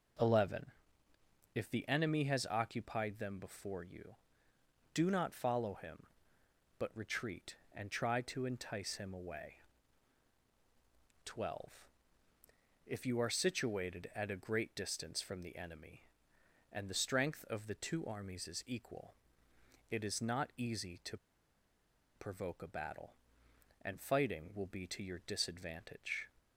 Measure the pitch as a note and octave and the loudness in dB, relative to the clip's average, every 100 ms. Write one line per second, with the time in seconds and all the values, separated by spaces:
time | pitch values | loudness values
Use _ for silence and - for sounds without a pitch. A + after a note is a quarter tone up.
0 | _ - A#2 A2 G2 - - - - _ | _ 4 8 8 8 0 -6 -16 -20 _
1 | _ - - _ _ - - A#2 - C#3+ | _ -20 -20 _ _ -6 0 -2 2 4
2 | D#3 D3+ C#3 C3+ - G#2+ A2+ A#2+ - A2+ | 6 4 4 2 4 2 2 -2 -2 0
3 | G#2+ G#2+ G2+ G2 F#2+ - G2+ F#2 F2+ F#2 | 0 -2 -4 -4 -8 -8 -6 -4 -6 -12
4 | - - _ _ _ _ _ _ _ - | -14 -18 _ _ _ _ _ _ _ 4
5 | F3 F#3+ D#3 - B2 A#2+ A2 F#2 E2 D#2 | 4 4 2 2 4 4 2 -2 -8 -12
6 | - - - - _ _ _ _ A#2 A2 | -16 -20 -20 -20 _ _ _ _ -4 -2
7 | G#2 - A#2+ F2 - - - - G#2 - | -4 -2 -2 -4 -10 -16 -14 -10 -4 0
8 | B2 A#2+ B2 C3+ B2+ B2 - A2 F#2 - | 4 4 2 0 0 -2 -2 -4 -4 -4
9 | G2 F#2 F2+ D2+ D2 - - _ _ _ | -4 -4 -6 -6 -8 -14 -20 _ _ _
10 | _ _ _ _ _ _ _ _ _ - | _ _ _ _ _ _ _ _ _ -20
11 | _ - - - F#2 A1 - - - _ | _ -16 -10 -2 -2 -2 -10 -16 -20 _
12 | _ _ _ _ - _ _ _ - B2 | _ _ _ _ -20 _ _ _ -6 -2
13 | C3 A#2+ A#2 - F3+ - A#2+ G2+ F2+ F2 | 2 4 4 4 2 4 2 2 0 -4
14 | E2+ A2 G#2 G2 - A2 A2 - F#2 - | -6 -4 -2 -2 2 2 2 -4 -4 -4
15 | D#2+ - - F#2+ F2 - F2 D#2 D#2 - | -2 -4 -4 -6 -6 -8 -8 -8 -12 -18
16 | - _ _ _ - - _ - G2 F#2+ | -20 _ _ _ -20 -20 _ -6 0 0
17 | - C3 C#3+ - - A2 A2 G2+ - E3 | 4 6 4 2 -4 -4 -2 -6 -2 -2
18 | - G#2 G2 F2+ - F2 - A#2+ - - | -2 -4 -6 -6 -6 -6 -4 -6 -4 -12
19 | - - _ _ - - - - - A2+ | -12 -20 _ _ -20 -20 -20 -20 -2 0
20 | G#2 - A2+ B2 D3 - A#2+ A2 F#2+ F2 | 0 0 2 2 0 -2 -2 0 -4 -8
21 | - A2+ _ _ _ _ _ _ _ _ | -8 -10 _ _ _ _ _ _ _ _
22 | _ _ - F#2+ F#2+ - F#2 E2 D2+ - | _ _ -8 -2 -2 -2 -6 -4 -4 -6
23 | - - _ - - - - _ - F#2 | -12 -16 _ -20 -20 -20 -20 _ -6 -6
24 | - C#3 C3+ E2 D#2+ G2+ F#2+ G2 F2+ - | 4 6 6 0 -4 -4 -2 -2 -4 -4
25 | F#2+ F2 - G2+ - F2 F2 E2 - - | -4 -6 -4 0 0 -2 -8 -8 -10 -12
26 | - - - _ _ | -4 -4 -4 _ _